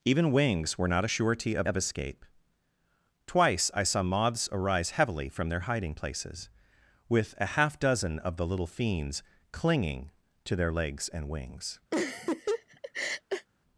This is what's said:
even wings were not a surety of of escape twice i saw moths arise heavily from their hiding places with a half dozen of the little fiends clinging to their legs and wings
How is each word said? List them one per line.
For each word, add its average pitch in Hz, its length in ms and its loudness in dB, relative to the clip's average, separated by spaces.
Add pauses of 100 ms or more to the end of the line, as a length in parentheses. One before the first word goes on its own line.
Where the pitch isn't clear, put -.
even 151 280 4
wings 120 460 4
were 90 100 2
not 90 180 4
a 113 40 -2
surety 113 480 0
of 90 120 0
of 95 120 0
escape - 500 -4 (1000)
twice 156 460 4
i 101 100 0
saw 95 200 2
moths 107 480 0
arise 92 400 0
heavily 85 360 0
from 82 220 -2
their 85 120 0
hiding 92 340 -4
places - 540 -8 (600)
with 113 300 2
a 101 60 2
half 151 340 0
dozen 104 400 0
of 87 180 -4
the 85 100 0
little 90 200 0
fiends 82 560 -2 (280)
clinging 78 600 0 (340)
to 104 100 0
their 87 160 2
legs 80 380 -2
and 76 200 -6
wings 69 500 -10 (2000)